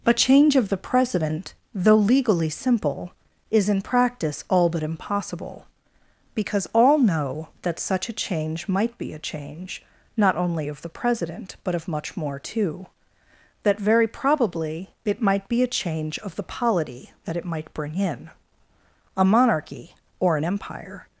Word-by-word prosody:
A 235 - +5
change 280 +4 +7
of 245 -7 +3
the 195 -2 -2
President, 180 -12 0 0.2
though 215 +3 +6
legally 210 -7 +3
simple, 180 - -1 0.4
is 210 -2 +4
in 195 -1 +1
practice 245 - 0
all 180 -2 +5
but 165 -1 -3
impossible; 165 +6 -5 0.7
because 205 -3 -1
all 255 +6 +7
know 160 - 0
that 170 -2 -3
such 190 +2 -1
a - - -5
change 160 -5 -3
might 215 +5 0
be - - -7
a 155 - -11
change, 155 +4 -8 0.3
not 195 -4 +4
only 170 -4 -2
of 150 -1 -8
the 170 - -9
President, 185 -4 -3
but 180 - -1
of 165 -1 -6
much 150 0 -5
more 145 -5 -4
too: 190 0 -4 0.7
that 205 0 +2
very 225 +3 +4
probably 190 - -1 0.2
it 205 +3 -1
might 195 -2 +1
be 235 +3 +1
a 250 0 +1
change 160 -3 -3
of 200 -5 -10
the 200 - -7
polity 175 - -2
that 165 - -4
it 170 - -5
might 160 -3 -6
bring 150 0 -6
in 185 -9 -3 0.8
a 190 - +4
Monarchy 200 -5 +2 0.2
or 180 -3 +3
an 150 - -1
Empire. 190 +4 -6
190 Hz, 160 wpm, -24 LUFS, 160-225 Hz, 0.8 s, change